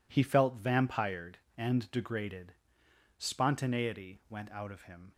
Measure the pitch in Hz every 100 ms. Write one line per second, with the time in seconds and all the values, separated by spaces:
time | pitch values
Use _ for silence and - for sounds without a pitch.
0 | _ - 131 139 131 123 113 127 131 -
1 | 104 90 85 - _ - 117 123 113 123
2 | 98 113 104 92 90 _ _ _ _ _
3 | _ _ - - 131 139 131 120 120 104
4 | 95 98 _ 107 104 104 104 98 - 87
5 | 90